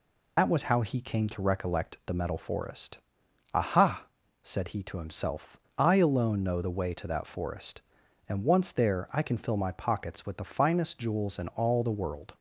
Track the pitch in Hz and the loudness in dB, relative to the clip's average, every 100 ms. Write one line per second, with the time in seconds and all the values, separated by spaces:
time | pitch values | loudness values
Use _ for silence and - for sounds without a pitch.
0 | _ _ _ - 185 160 - 123 113 127 | _ _ _ 0 2 2 4 2 2 -4
1 | - 113 107 - 95 95 92 85 82 - | -2 0 0 0 0 2 0 0 -2 -8
2 | - 87 87 82 - 92 87 - - - | -4 -2 -2 -4 -4 -4 -4 -8 -10 -10
3 | _ _ _ _ _ 85 - 170 190 - | _ _ _ _ _ -2 4 6 4 2
4 | - _ _ _ - - 90 104 92 90 | -12 _ _ _ -4 -4 -2 -6 -6 -8
5 | 80 - 87 76 - - _ - 147 196 | -4 -2 -2 -4 -10 -20 _ 2 4 6
6 | 165 131 113 104 95 87 92 90 90 87 | 4 4 2 2 2 0 -2 -2 -2 -4
7 | 85 80 - - 76 73 - - _ _ | -4 -4 -4 -6 -6 -6 -8 -8 _ _
8 | _ _ - 98 113 185 180 - 110 92 | _ _ -6 -2 4 4 4 2 2 2
9 | - 143 - 117 - 104 95 - - 107 | -2 -4 -2 -2 0 0 -2 -2 -2 -2
10 | 90 - - 95 98 - 147 170 165 - | -2 -6 -8 -8 -8 0 2 2 -2 -4
11 | 117 107 104 - 87 - 117 120 117 104 | -2 -2 -2 -2 -4 -2 0 2 0 -2
12 | 85 73 - - | -2 -4 -12 -18